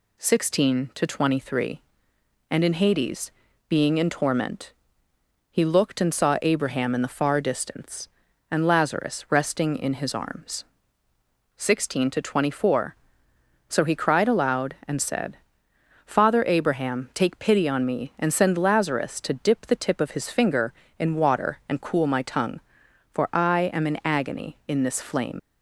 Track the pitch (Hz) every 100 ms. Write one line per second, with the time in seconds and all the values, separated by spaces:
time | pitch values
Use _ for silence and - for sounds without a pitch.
0 | _ _ - 233 - - 139 127 131 -
1 | 160 - 139 135 - 131 117 - _ _
2 | _ _ _ _ _ 160 170 165 202 175
3 | 120 - - _ _ _ _ 156 147 156
4 | 165 - 139 127 - - - _ _ _
5 | _ _ _ _ _ - 160 175 214 -
6 | 175 - 151 143 160 156 139 127 123 123
7 | 123 - 143 147 139 127 - - - -
8 | - _ _ _ _ 160 160 170 151 -
9 | - - - 147 147 - 156 147 135 135
10 | 135 110 - - - - - _ _ _
11 | _ _ _ _ _ _ - 214 - 139
12 | 131 151 - 143 143 - 202 131 - -
13 | _ _ _ _ _ _ _ - 160 156
14 | - 160 220 220 135 131 135 - - 143
15 | - - - - _ _ _ _ _ _
16 | _ - 214 233 - 170 156 135 131 123
17 | 127 - 185 - - 208 156 135 127 123
18 | 135 - 160 - 190 170 185 220 180 123
19 | - - - 139 - 226 - 247 - -
20 | 151 143 - - 233 135 113 _ _ _
21 | 165 156 151 131 - - - 147 - 175
22 | 151 131 127 147 117 - _ _ _ _
23 | _ - 143 - 175 175 180 - 156 151
24 | 156 151 131 - - - - 143 127 -
25 | - 139 117 - _ _